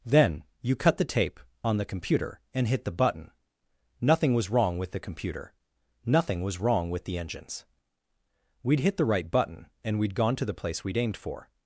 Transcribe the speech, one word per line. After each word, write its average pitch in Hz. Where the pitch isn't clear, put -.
Then 113
you 127
cut -
the 165
tape -
on 113
the 101
computer -
and 131
hit 123
the 95
button. 85
Nothing 139
was 113
wrong 101
with 92
the 95
computer. 82
Nothing 120
was 92
wrong 95
with 87
the 90
engines. -
We'd 143
hit 175
the 165
right 95
button -
and 107
we'd 104
gone 117
to 131
the 104
place -
we'd 95
aimed 113
for. -